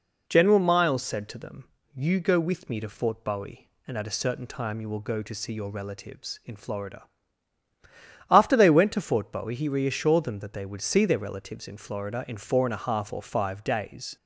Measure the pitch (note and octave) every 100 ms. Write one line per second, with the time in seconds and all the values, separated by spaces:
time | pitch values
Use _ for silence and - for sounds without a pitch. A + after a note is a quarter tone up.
0 | _ _ _ E3 F#3+ G#3 F3 F3 E3 C3
1 | - G#2+ G#2 - - - - _ _ C3
2 | D3+ F#3 E3+ F3+ E3 F#3 - A2+ G#2 -
3 | A#2 A2 - G2+ G2 - _ _ - A#2+
4 | G#2 - B2 B2 B2 - A2+ A2 A2 G#2+
5 | G#2 A2 G#2+ A2 - G#2+ G2+ G2+ G2 G2
6 | - - - - - G#2+ - G#2 G2 -
7 | - _ _ _ _ _ _ _ _ -
8 | - - - F#3 G#3+ B3 F#3+ D3+ G#3 -
9 | - A#2 G2 F#2+ G#2+ A#2+ D3+ C#3 C3+ -
10 | D#3 E3 C3+ G#2 G2+ G#2 G2 G2+ - G3
11 | G#3+ A#2+ G2+ F#2+ - A2+ - G2+ - G2+
12 | G2+ A#2+ C3 A2 - B2+ B2+ G#2 - A2
13 | G2+ F#2+ - A#2 G2 G2 C#3 A2+ G2 -
14 | - -